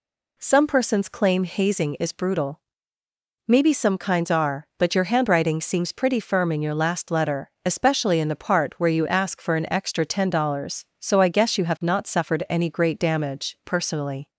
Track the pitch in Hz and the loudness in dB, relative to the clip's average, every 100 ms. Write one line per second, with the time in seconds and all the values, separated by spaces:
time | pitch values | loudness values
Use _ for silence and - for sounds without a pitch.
0 | _ _ _ _ - 269 294 269 233 202 | _ _ _ _ 2 4 4 2 2 0
1 | 196 - 196 185 180 - 196 202 151 143 | -2 0 2 2 -2 0 0 0 -2 -2
2 | 165 - 190 180 143 151 _ _ _ _ | -6 -2 -2 0 -2 -6 _ _ _ _
3 | _ _ _ _ - 247 302 285 208 185 | _ _ _ _ 2 4 4 2 0 0
4 | - 175 170 165 151 139 - _ 175 190 | 0 0 2 0 0 -4 -12 _ 0 0
5 | 180 240 233 170 160 156 - 175 175 - | 2 0 2 2 2 -2 -2 -2 -2 -2
6 | 262 247 - 190 170 151 151 151 160 175 | 0 0 0 0 0 0 -2 0 -2 -2
7 | - 160 156 139 147 _ 185 - 262 277 | -4 -2 0 -2 -8 _ -4 2 2 2
8 | 214 165 156 156 - 185 143 - 170 160 | 0 0 0 -4 0 0 0 0 0 2
9 | 160 185 190 - - 160 - 190 - - | 0 -2 -2 -6 -2 -2 -2 -4 -4 -4
10 | 156 - 190 165 151 143 143 - - _ | -4 -2 -2 0 -2 -4 -6 -10 -12 _
11 | - 196 185 202 226 - 170 165 170 190 | 0 2 4 2 0 0 -2 -2 -2 -2
12 | - 180 160 156 - 170 170 - 165 151 | -2 -2 -2 -4 -2 -2 -2 0 0 2
13 | 165 160 143 135 - - - 175 - 156 | 0 0 -4 -6 -10 -12 -6 -4 -2 -4
14 | 143 135 143 | -4 -8 -10